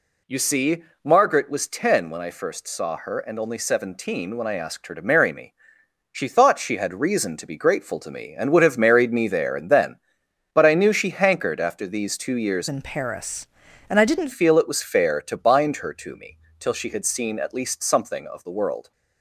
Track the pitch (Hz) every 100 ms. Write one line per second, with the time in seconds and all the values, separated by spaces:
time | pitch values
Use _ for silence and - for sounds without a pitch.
0 | _ _ _ 131 - 143 139 165 _ _
1 | 139 170 208 147 - 139 - - 240 147
2 | 82 85 87 - 90 - - - 85 80
3 | - 113 - 110 110 113 - 117 95 90
4 | - 190 90 117 110 98 80 - - 82
5 | 95 160 113 71 - _ _ _ _ _
6 | _ - 131 - 269 - - 101 95 92
7 | 156 202 87 78 - 78 160 190 - 78
8 | 78 65 57 - 123 165 160 120 113 120
9 | 123 117 113 90 67 69 85 139 71 -
10 | _ _ _ _ _ 156 156 160 202 208
11 | 190 - 196 180 87 76 85 - 95 107
12 | 101 - - 123 107 92 113 139 - 151
13 | 123 98 - - - _ _ - _ 202
14 | 220 330 302 - 165 160 - 143 - 101
15 | 85 73 - 107 113 135 151 139 82 -
16 | - - 55 _ _ _ 131 113 120 104
17 | - - 113 107 - 127 131 - - 135
18 | 110 71 71 76 90 95 95 57 - _
19 | _ _